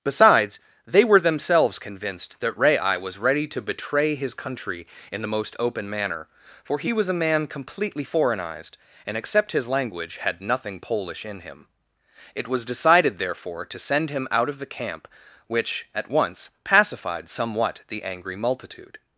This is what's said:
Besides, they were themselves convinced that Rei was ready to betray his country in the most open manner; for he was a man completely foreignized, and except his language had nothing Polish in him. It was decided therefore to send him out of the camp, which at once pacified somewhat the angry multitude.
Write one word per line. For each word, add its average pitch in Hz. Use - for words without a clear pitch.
Besides, 139
they 175
were 208
themselves 156
convinced 98
that 113
Rei 139
was 92
ready 139
to 135
betray 143
his 131
country 101
in 104
the 110
most 107
open 117
manner; 98
for 143
he 170
was 214
a 180
man 156
completely 151
foreignized, 104
and 107
except 208
his 131
language 107
had 90
nothing 104
Polish 95
in 101
him. 78
It 117
was 120
decided 135
therefore 87
to -
send 147
him 143
out 120
of 139
the 139
camp, 90
which -
at -
once 117
pacified 98
somewhat 113
the 104
angry 92
multitude. 117